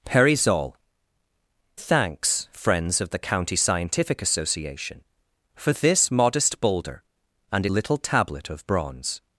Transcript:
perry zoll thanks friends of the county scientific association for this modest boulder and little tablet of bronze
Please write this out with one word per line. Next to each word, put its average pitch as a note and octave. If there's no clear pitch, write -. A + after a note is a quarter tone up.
perry C3+
zoll D#2+
thanks -
friends F2
of F2+
the F#2+
county F#2
scientific F2
association D2+
for -
this E3
modest B2
boulder F2
and G2
little G#2+
tablet F#2+
of D#2
bronze C#2+